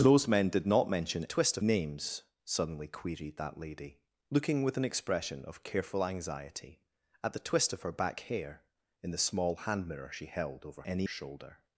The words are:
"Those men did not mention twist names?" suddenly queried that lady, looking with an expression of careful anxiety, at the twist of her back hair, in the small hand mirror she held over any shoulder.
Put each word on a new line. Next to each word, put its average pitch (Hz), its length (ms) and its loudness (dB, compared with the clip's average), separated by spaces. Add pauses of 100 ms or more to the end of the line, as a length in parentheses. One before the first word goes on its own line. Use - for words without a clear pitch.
"Those 139 260 10
men 101 220 6
did 87 160 2
not 104 240 6
mention 85 420 -2
twist - 320 2
names?" 85 600 0 (200)
suddenly 78 460 -4
queried 76 500 -8
that 76 220 -8
lady, 76 420 -12 (300)
looking 143 320 2
with 135 160 2
an 131 60 2
expression 87 600 -2
of - 180 -14
careful 95 400 -2
anxiety, 80 760 -6 (420)
at 110 120 -2
the - 120 -8
twist - 280 2
of - 80 -12
her 87 100 -4
back - 280 -2
hair, 78 440 -8 (380)
in 90 80 -4
the 82 80 -4
small 90 360 0
hand 101 320 -2
mirror 69 240 -8
she - 160 -10
held 71 380 -4
over 71 180 -12
any 92 260 -2
shoulder. 69 560 -10 (160)